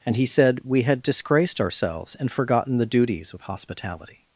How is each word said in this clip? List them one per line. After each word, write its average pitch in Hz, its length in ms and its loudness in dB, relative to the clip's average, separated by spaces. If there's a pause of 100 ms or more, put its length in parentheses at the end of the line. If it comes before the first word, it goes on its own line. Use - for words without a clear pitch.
And 113 100 0
he 127 100 2
said 127 380 4
we 131 200 2
had 127 200 0
disgraced 147 580 0
ourselves 85 540 -2
and 131 160 -4
forgotten 127 460 0
the 120 80 2
duties 117 480 0
of 92 80 -16
hospitality. - 840 -10 (100)